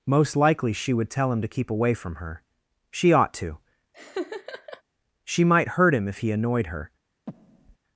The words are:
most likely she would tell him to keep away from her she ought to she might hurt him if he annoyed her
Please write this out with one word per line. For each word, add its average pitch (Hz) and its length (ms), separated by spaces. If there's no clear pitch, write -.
most 143 300
likely 143 380
she - 200
would 113 160
tell 135 220
him 113 100
to 107 60
keep - 220
away 117 240
from 87 220
her 80 280
she 175 220
ought 131 220
to 80 240
she - 200
might 170 320
hurt 175 180
him 101 140
if 98 100
he 113 120
annoyed 113 380
her 78 220